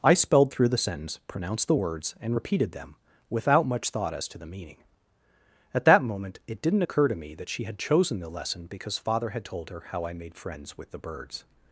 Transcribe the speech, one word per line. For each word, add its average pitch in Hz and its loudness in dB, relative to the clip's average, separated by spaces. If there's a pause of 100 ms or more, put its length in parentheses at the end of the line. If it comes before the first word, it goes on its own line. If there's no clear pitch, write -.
I 147 10
spelled 139 6
through 123 4
the 120 0
sentence, 78 -4
pronounced 95 -4
the 165 4
words 85 -2
and 117 -2
repeated 120 0
them 76 -14 (340)
without 139 4
much 123 -2
thought 92 -2
as 76 -8
to - -14
the 80 -12
meaning; 87 -12 (880)
at 131 0
that 165 8
moment 98 -4
it - -8
didn't 190 2
occur 147 2
to 117 0
me 78 -10
that 90 -10
she - -6
had 95 -8
chosen 147 2
the 85 -8
lesson 82 -8
because 98 -8
father 113 -2
had 101 -6
told 85 -8
her 87 -10 (100)
how 87 -4
I 85 -6
made 85 -10
friends 71 -12
with - -12
the - -12
birds. 71 -12 (260)